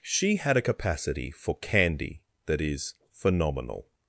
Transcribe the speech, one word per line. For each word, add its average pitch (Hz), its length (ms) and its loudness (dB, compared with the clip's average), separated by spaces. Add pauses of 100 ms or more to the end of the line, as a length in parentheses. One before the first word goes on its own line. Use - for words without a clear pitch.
She 202 360 0
had 139 200 2
a 123 40 6
capacity 80 680 -2
for - 280 -4
candy 82 640 2 (240)
that 76 160 0
is 73 320 -4 (180)
phenomenal. 69 760 0 (180)